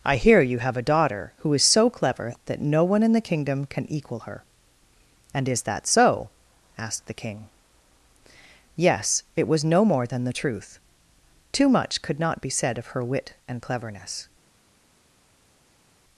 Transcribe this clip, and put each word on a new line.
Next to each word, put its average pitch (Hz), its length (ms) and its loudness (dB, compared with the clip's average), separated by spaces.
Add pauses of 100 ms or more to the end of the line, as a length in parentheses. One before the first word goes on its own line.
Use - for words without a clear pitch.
"I 139 120 2
hear 202 260 6
you 123 160 2
have 120 200 -2
a 123 120 -2
daughter 143 480 0
who 151 160 0
is 139 100 2
so 226 280 4
clever 120 420 -4 (140)
that - 120 -6
no 151 240 2
one 202 200 2
in 226 80 4
the 226 100 4
kingdom 143 440 -2
can - 260 -8
equal 139 300 -6
her; - 240 -14 (840)
and 135 160 -2
is 127 160 -2
that 107 220 -6
so?" 220 460 2 (440)
asked - 300 -10
the 113 80 -12
King. 107 360 -10 (1300)
Yes, 151 460 0 (140)
it 143 120 0
was 147 160 2
no 165 220 4
more 135 220 2
than 123 160 -4
the 123 100 -4
truth. - 480 -6 (720)
Too 277 160 2
much 214 340 2
could 147 180 -6
not 165 200 -2
be 135 100 -8
said 120 280 -2
of 117 100 -10
her 127 160 -6
wit 127 300 -4 (120)
and 123 160 -10
cleverness. 110 680 -10 (1900)